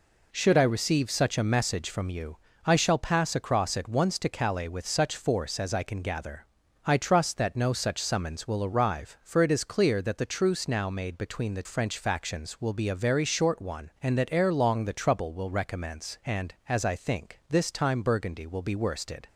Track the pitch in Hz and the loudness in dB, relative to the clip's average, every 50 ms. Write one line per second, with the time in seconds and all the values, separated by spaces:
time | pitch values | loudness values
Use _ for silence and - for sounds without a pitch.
0 | _ _ _ _ _ _ - - - 196 175 156 135 123 113 110 - - 160 147 | _ _ _ _ _ _ -6 2 4 6 6 8 6 6 2 0 0 2 2 2
1 | 131 - - - 135 - - - 110 107 120 123 117 - - 90 82 - - - | 2 0 0 0 0 2 2 0 2 2 2 2 2 0 -2 -4 -6 -6 -6 -4
2 | 95 92 87 85 80 76 78 - _ _ _ _ - 156 170 160 - - 165 - | -4 -4 -4 -6 -6 -8 -10 -14 _ _ _ _ 2 4 4 4 6 4 2 2
3 | - - 170 165 165 - - - - - 127 107 95 - - 101 87 104 107 127 | 2 0 0 0 0 0 -2 -4 0 2 2 2 2 0 -2 -4 -4 0 0 2
4 | 170 190 - - - 160 - - 120 107 95 90 85 82 87 90 - - - - | 2 2 0 -2 -4 -4 -2 0 0 0 0 -2 -4 -4 -6 -6 -4 -2 0 0
5 | 156 - - - - - 120 95 78 - - - 98 92 101 92 90 - 110 95 | 0 0 -2 -4 0 0 2 2 0 -2 -4 -4 -2 -2 -2 -2 -2 -4 -6 -4
6 | 87 98 85 78 - 78 71 - - _ _ _ _ _ _ _ _ - 143 135 | -4 -4 -4 -4 -6 -10 -12 -12 -18 _ _ _ _ _ _ _ _ 2 2 2
7 | - - 185 175 160 - - - 113 98 - 123 120 127 123 - - 107 95 - | 4 4 4 4 4 2 0 0 -2 0 2 0 0 0 0 0 -2 -2 -2 -2
8 | - - 123 101 87 80 80 85 - - 107 104 101 95 101 120 123 110 85 73 | -2 -2 0 0 -2 -4 -6 -8 -4 -4 -2 -2 -2 0 2 2 2 2 0 -4
9 | - - - _ _ - - 165 170 151 156 135 - - - - 202 151 110 101 | -8 -14 -18 _ _ 0 2 4 4 4 4 0 0 -4 0 2 4 4 4 2
10 | 92 113 104 - 123 - - - 190 190 185 - - - 123 107 98 95 95 95 | 0 -2 -2 -2 -4 -4 0 2 2 2 2 0 -2 -2 0 0 0 -2 -2 -4
11 | 92 92 87 - 101 - - - 120 107 98 95 - - - 127 113 107 - - | -4 -6 -6 -6 -8 -8 -4 -4 -2 -2 -2 -4 -6 -4 -2 -2 -2 -2 -2 -2
12 | - 104 92 85 - - - 82 80 - - _ 120 113 104 104 113 101 92 90 | -2 -2 -2 0 -2 -6 -6 -6 -8 -10 -8 _ -4 -2 -2 0 0 -2 0 0
13 | 113 120 127 147 156 147 - - 160 165 160 - 98 90 80 78 78 80 _ _ | 0 2 2 2 0 0 0 2 2 2 2 -2 -6 -8 -8 -8 -10 -16 _ _
14 | - 131 127 123 127 - - 170 185 190 170 143 123 117 113 113 110 101 92 - | -2 0 2 2 0 0 0 2 2 2 4 4 4 4 4 2 -2 -4 -4 0
15 | - 156 131 - 90 80 80 92 95 92 90 101 92 - - 90 85 80 78 80 | 2 2 2 2 -2 -6 -6 -6 -6 -2 -2 -2 -2 -2 -6 -6 -6 -8 -8 -10
16 | - - - - _ - 110 98 92 87 - _ _ - 127 113 107 101 90 - | -12 -14 -14 -10 _ -4 -4 -4 -4 -6 -10 _ _ -2 0 0 2 0 -2 -2
17 | - - 123 78 - - - _ _ _ 147 175 165 - - - - 135 131 123 | -2 -4 -4 -4 -6 -14 -20 _ _ _ 0 0 0 0 -4 -2 0 0 0 0
18 | 104 120 117 - - 95 85 82 78 80 90 95 90 110 101 101 113 98 76 - | 0 0 0 0 -2 -6 -8 -8 -10 -6 -6 -4 -2 -2 -2 0 0 -2 -2 -4
19 | - - 73 69 - - _ | -8 -10 -10 -12 -14 -18 _